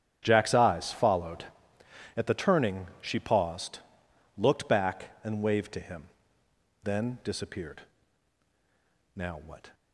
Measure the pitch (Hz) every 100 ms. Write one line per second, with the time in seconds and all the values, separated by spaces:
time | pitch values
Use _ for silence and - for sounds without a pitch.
0 | _ _ 113 110 - 123 117 87 - -
1 | 117 92 82 82 - _ _ _ - -
2 | - - 113 123 - 175 113 95 90 -
3 | - 117 - 110 85 82 - - - _
4 | _ _ _ - 117 147 - 107 95 -
5 | - - 110 107 107 104 101 95 87 85
6 | 80 _ _ _ _ _ _ _ 104 101
7 | 120 123 - 95 - 101 78 - - _
8 | _ _ _ _ _ _ _ _ _ _
9 | _ 101 87 80 78 - - _ _